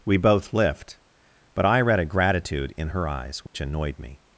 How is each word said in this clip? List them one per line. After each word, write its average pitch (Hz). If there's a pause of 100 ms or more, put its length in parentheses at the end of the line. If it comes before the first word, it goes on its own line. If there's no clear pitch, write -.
We 98
both 101
lift, 104 (560)
but 92
I 117
read 117
a 85
gratitude 85
in 78
her 85
eyes 67
which -
annoyed 73
me. 65 (160)